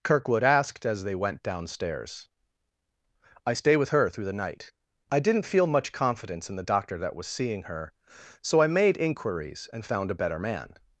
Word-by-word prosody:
Kirkwood 130 -7 +3
asked 140 +1 +4
as 105 -3 -2
they 100 0 -4
went 100 +2 -3
downstairs. 85 -3 -7 1.2
'I 120 - +2
stay 150 +6 +5
with 140 -3 +1
her 150 - +5
through 105 -4 -7
the 95 - -4
night. 95 -2 -7 0.4
I 140 - +4
didn't 220 +7 +3
feel 185 -2 +4
much 145 -4 +1
confidence 120 -9 -3
in 100 - -9
the 95 - -6
doctor 100 +2 -1
that - - -5
was - - -10
seeing 110 -7 -4
her, 80 -3 -9 0.5
so 160 - +4
I 155 - +8
made 185 +3 +4
inquiries 90 - -4
and 115 -2 -10
found 95 -1 -2
a - - -1
better - - -2
man. - - -6
120 Hz, 185 wpm, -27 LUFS, 95-150 Hz, 1.2 s, I